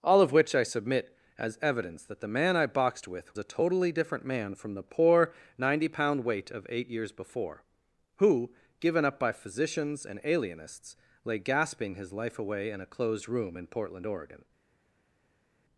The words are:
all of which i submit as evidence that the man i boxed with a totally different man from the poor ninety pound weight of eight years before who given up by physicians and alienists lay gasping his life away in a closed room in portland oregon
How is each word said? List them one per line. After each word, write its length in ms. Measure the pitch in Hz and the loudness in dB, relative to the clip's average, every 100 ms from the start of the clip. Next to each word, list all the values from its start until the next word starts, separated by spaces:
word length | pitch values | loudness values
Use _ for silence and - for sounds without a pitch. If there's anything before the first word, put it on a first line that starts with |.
all 160 | - 196 | 6 6
of 120 | 165 | 8
which 240 | 151 156 | 6 4
i 80 | 135 | 2
submit 520 | 117 120 107 131 - _ _ - | 0 -2 0 -2 -2 _ _ -6
as 220 | 113 113 | -6 -2
evidence 420 | 151 120 90 80 | -2 0 -4 -10
that 160 | - 104 | -14 -10
the 60 | 104 | -4
man 300 | 120 175 175 | 0 2 2
i 80 | |
boxed 420 | 139 139 127 - - | 2 2 0 0 -12
with 300 | 90 - 107 | -12 -10 -10
a 60 | |
totally 480 | - - 170 185 180 | -8 0 0 2 0
different 340 | 160 160 143 131 | 0 -2 -4 -4
man 280 | 131 101 | -4 -4
from 200 | 98 107 | -8 -8
the 100 | 98 | -10
poor 500 | - - 165 170 165 - - - | -6 4 8 8 6 -2 -20 -2
ninety 300 | 131 151 156 | 0 0 -2
pound 380 | 156 147 143 117 | 0 0 2 0
weight 260 | 101 - | -2 -4
of 140 | 113 - | -12 -6
eight 200 | 120 123 | -6 -4
years 260 | 113 107 | -6 -6
before 500 | - 92 127 92 73 _ _ _ _ _ - | -10 -10 -6 -6 -8 _ _ _ _ _ 2
who 340 | 202 135 120 - _ _ | 4 4 0 -12 _ _
given 240 | 170 165 143 | 0 2 0
up 120 | - | 0
by 140 | 120 | -2
physicians 760 | - 104 98 156 - 147 147 101 | -2 -10 -4 -2 -2 -4 -6 -10
and 140 | 98 147 | -8 0
alienists 720 | 170 104 80 78 - - - _ _ | 0 -2 -8 -14 -16 -20 -20 _ _
lay 140 | 117 110 | -6 -4
gasping 580 | 95 139 160 - 104 95 | 0 0 0 -4 -8 -6
his 160 | 92 | -10
life 260 | 101 113 - | -6 -6 -6
away 320 | 101 101 107 | -6 -4 -6
in 120 | 101 | -8
a 40 | 92 | -12
closed 440 | - 117 110 110 | -4 -2 -2 -2
room 280 | 123 98 85 | -4 -4 -8
in 120 | 90 | -8
portland 400 | 120 98 92 107 | -6 -6 -8 -8
oregon 380 | 95 76 - _ _ _ _ _ _ _ _ _ _ _ _ _ | -8 -10 -18 _ _ _ _ _ _ _ _ _ _ _ _ _